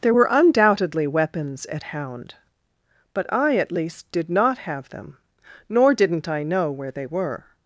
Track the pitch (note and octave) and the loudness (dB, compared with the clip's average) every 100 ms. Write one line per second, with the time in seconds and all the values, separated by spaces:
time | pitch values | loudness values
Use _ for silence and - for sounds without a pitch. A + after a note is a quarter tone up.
0 | A#3 A#3+ A#3+ C4 E4+ A#3 G#3+ G3 F3 D#3+ | 4 4 4 6 6 6 4 4 0 -2
1 | D3 D#3 D#3 E3+ C#3+ C3+ - D#3 - D3+ | 0 0 0 -2 -8 -10 -10 -10 -10 -10
2 | C#3 B2 - - _ _ _ _ _ _ | -10 -12 -16 -20 _ _ _ _ _ _
3 | _ - F3+ A3+ D4+ A#3+ D3+ E3+ E3 - | _ -8 -4 0 2 0 0 -2 -4 -8
4 | - F3 E3 F3+ A#3+ B3+ - C#3 C3 - | -6 -6 0 2 2 0 -8 -10 -10 -16
5 | C#3 C#3 _ _ - - _ A3+ C4+ C#4 | -16 -20 _ _ -20 -20 _ 4 4 4
6 | F#3+ E3 E3 D3+ D3+ F#3 D#3+ C#3 C3+ C#3+ | 2 0 -4 -6 -2 0 -2 -4 -8 -8
7 | C3+ E3+ E3+ A#2+ _ _ | -8 -6 -6 -8 _ _